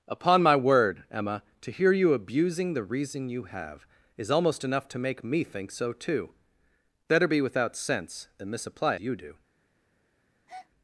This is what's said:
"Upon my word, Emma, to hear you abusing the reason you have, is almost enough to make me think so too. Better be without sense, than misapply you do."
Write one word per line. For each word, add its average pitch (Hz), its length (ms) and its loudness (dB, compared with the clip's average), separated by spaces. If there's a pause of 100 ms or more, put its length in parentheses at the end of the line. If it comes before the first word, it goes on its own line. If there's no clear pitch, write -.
"Upon 180 340 2
my 156 140 6
word, 123 560 2
Emma, 104 320 -6 (180)
to 123 100 -10
hear 185 200 2
you 185 220 4
abusing 160 600 -2
the 127 100 -2
reason 131 460 -4
you 123 140 -6
have, 87 420 -12 (320)
is 107 140 -4
almost 160 320 2
enough 135 260 -2
to 127 100 -8
make 127 240 -4
me 139 200 0
think 98 280 -8
so 120 220 -4
too. 117 380 -4 (760)
Better 170 200 6
be 151 140 4
without 123 340 0
sense, - 520 -4 (100)
than 98 120 -8
misapply 117 500 -2
you 113 160 -4
do." 76 220 -14 (1500)